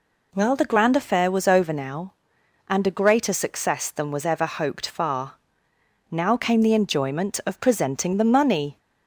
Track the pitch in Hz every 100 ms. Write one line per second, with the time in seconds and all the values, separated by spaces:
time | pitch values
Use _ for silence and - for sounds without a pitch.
0 | _ _ _ 190 220 269 302 214 233 269
1 | - 185 180 190 196 185 165 147 135 139
2 | 185 _ _ _ _ _ - 196 196 180
3 | 202 226 220 190 - - - 147 - -
4 | 147 143 165 160 160 - 147 - - -
5 | 160 131 135 - _ _ _ _ _ _
6 | _ 165 180 240 - 233 220 220 202 151
7 | 135 147 196 - - - 254 220 139 143
8 | 180 196 226 254 285 170 143 - _ _